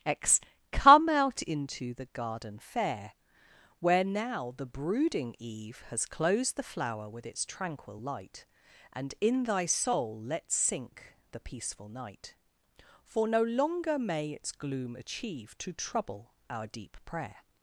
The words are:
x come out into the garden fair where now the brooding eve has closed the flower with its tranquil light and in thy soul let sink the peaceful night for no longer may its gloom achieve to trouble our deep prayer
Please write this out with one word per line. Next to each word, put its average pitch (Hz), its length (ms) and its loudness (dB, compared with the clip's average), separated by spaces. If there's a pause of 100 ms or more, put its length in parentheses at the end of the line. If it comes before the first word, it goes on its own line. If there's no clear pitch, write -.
x - 380 2 (300)
come 302 380 10
out 277 340 4
into 139 500 -4
the 127 140 -8
garden 113 500 -6
fair 123 560 -2 (680)
where 175 240 6
now 196 540 -2
the 143 80 -4
brooding 156 720 0
eve 110 520 -10
has - 180 -2
closed 196 480 2
the 269 80 -4
flower 113 440 -4
with 113 180 -12
its - 200 -6
tranquil 139 560 -8
light 113 460 -10 (480)
and 135 260 -6
in 247 240 2
thy 196 220 0
soul 117 560 0
let 131 300 -6
sink - 640 -4 (180)
the 117 80 -10
peaceful - 480 -10
night 110 460 -12 (680)
for 220 240 0
no 226 160 4
longer 302 560 2
may 160 320 -2
its - 220 -8
gloom 131 420 -4
achieve 120 640 -10
to 180 140 -8
trouble - 600 -6 (160)
our 110 180 -6
deep 110 380 -14
prayer 156 320 -8 (260)